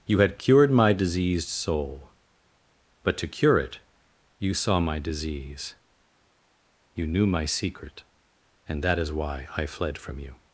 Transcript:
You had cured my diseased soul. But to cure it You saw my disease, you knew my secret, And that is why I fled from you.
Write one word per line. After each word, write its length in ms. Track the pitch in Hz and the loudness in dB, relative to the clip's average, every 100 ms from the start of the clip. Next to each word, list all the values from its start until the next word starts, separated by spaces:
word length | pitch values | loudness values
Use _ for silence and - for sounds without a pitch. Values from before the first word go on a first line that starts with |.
You 140 | - 101 | 2 4
had 200 | 98 - | 4 4
cured 320 | - 135 143 | 6 6 8
my 220 | 127 107 | 6 6
diseased 560 | 95 92 90 90 87 80 | 4 2 0 0 -2 -4
soul. 600 | - - 76 69 69 - _ _ _ _ _ _ _ _ _ | -6 -2 -2 -4 -10 -18 _ _ _ _ _ _ _ _ _
But 140 | 95 - | -4 -4
to 80 | 82 | -8
cure 300 | - 151 98 | 0 2 2
it 220 | 67 - _ _ _ _ _ _ | 0 -12 _ _ _ _ _ _
You 160 | 98 | -4
saw 240 | 95 - 92 | -2 0 2
my 180 | 82 78 | 0 -2
disease, 800 | 78 76 80 71 67 69 - - _ _ _ _ _ _ _ _ _ _ _ | -6 -6 -6 -8 -10 -12 -14 -16 _ _ _ _ _ _ _ _ _ _ _
you 120 | - 80 | -6 -2
knew 200 | 87 104 | 2 2
my 200 | 82 78 | 2 -2
secret, 580 | - 95 - 76 - _ _ _ _ _ _ - | -4 -6 -8 -18 -18 _ _ _ _ _ _ -8
And 140 | 73 | -4
that 160 | 87 85 | 0 0
is 140 | 78 | -2
why 360 | 78 76 69 65 - | -4 -4 -6 -8 -6
I 100 | 76 | -6
fled 320 | - 82 71 | -4 -6 -6
from 220 | - 67 | -12 -12
you. 200 | 67 67 _ | -14 -18 _